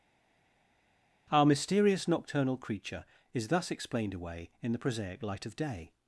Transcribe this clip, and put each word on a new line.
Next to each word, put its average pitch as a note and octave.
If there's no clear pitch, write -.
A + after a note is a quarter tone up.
Our D3
mysterious F#3
nocturnal C#3
creature F#2+
is A2
thus F3
explained A2
away E2+
in A#2
the A#2
prosaic G#2+
light G2
of A2
day. A2+